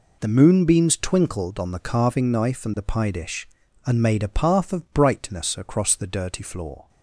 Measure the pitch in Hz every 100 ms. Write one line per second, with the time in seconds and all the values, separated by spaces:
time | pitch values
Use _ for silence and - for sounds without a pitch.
0 | _ _ 110 117 156 185 165 165 165 -
1 | - 185 175 104 87 101 90 90 - 120
2 | 120 131 123 117 117 131 110 104 - 110
3 | 107 90 80 - - _ _ _ - 120
4 | 113 107 104 - 156 190 - 180 - -
5 | 143 113 - 90 - - 98 110 101 -
6 | 98 98 90 - - 90 78 65 _ _